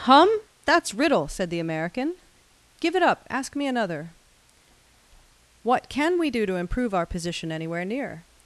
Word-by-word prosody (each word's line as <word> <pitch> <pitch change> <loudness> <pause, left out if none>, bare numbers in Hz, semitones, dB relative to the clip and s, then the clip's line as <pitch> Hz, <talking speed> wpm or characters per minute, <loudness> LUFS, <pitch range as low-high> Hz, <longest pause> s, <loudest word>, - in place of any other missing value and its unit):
"Hum! 340 - +9 0.2
That's 320 -8 +4
riddle," 265 - +3
said 180 +3 -5
the 170 - -2
American. 170 - -3 0.6
"Give 335 +2 0
it 370 - +4
up. - - +3
Ask 255 +4 -4
me 285 -1 -2
another." 170 - -3 1.5
"What 250 +3 +1
can 315 +7 +1
we 320 -4 +1
do 225 -4 0
to 185 - -1
improve 205 +6 -3
our 175 -2 +1
position 170 -2 -6
anywhere 165 +2 -5
near?" 195 - -6
225 Hz, 155 wpm, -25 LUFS, 170-285 Hz, 1.5 s, Hum